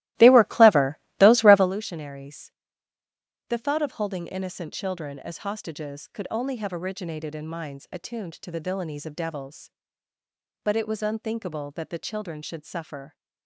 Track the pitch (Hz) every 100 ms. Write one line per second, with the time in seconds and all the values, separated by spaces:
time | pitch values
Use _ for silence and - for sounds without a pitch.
0 | _ _ 240 254 208 - 226 156 135 151
1 | _ _ 196 240 214 202 185 196 - 165
2 | 147 139 139 - - _ _ _ _ _
3 | _ _ _ _ _ 233 285 302 302 -
4 | 208 185 175 190 185 - 156 - 190 175
5 | 151 139 - 160 202 214 - 151 147 143
6 | - - 190 226 262 247 208 175 185 190
7 | 170 156 151 151 156 165 151 139 - 175
8 | - 233 185 - - 160 165 190 165 147
9 | 156 151 165 156 135 - - _ _ _
10 | _ _ _ _ _ _ 208 214 220 214
11 | 214 220 220 226 175 151 143 143 156 165
12 | - 214 196 151 151 160 - 170 156 143
13 | 139 _ _ _